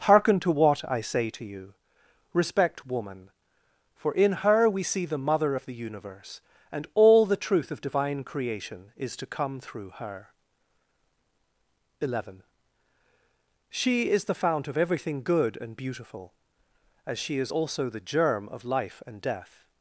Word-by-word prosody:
"Hearken 210 0 +7
to 180 - -1
what 150 -2 +5
I 125 -3 -1
say 115 +1 -1
to 115 - -11
you: 100 -1 -14 0.6
Respect 175 -3 +1
woman; 100 -7 -7 0.7
for 150 -2 -3
in 200 +1 +5
her 210 +4 +5
we 195 -3 0
see 185 +1 -1
the 155 -3 -4
mother 150 0 +1
of 130 - -4
the 130 - -10
universe, 105 -4 -12 0.3
and 150 +2 -7
all 220 +1 +10
the 200 -1 +2
truth 190 -6 0
of - - -8
divine 140 0 -2
creation 110 -7 -7
is 130 -3 -7
to - - -9
come 135 -3 -5
through 105 -6 -13
her. 100 0 -12 1.7
Eleven. 95 0 -5 1.3
"She 245 -2 +1
is 205 -2 +2
the 195 -2 -3
fount 160 -6 0
of - - -7
everything 165 -4 -1
good 155 -4 +1
and 115 -1 -11
beautiful, 125 -8 -11 0.7
as - - -6
she 145 - -3
is 130 -2 -2
also 150 -4 -2
the 110 -2 -10
germ 150 -10 0
of - - -13
life 130 +1 -3
and 110 -4 -15
death. - - -7
140 Hz, 155 wpm, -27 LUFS, 115-175 Hz, 1.7 s, all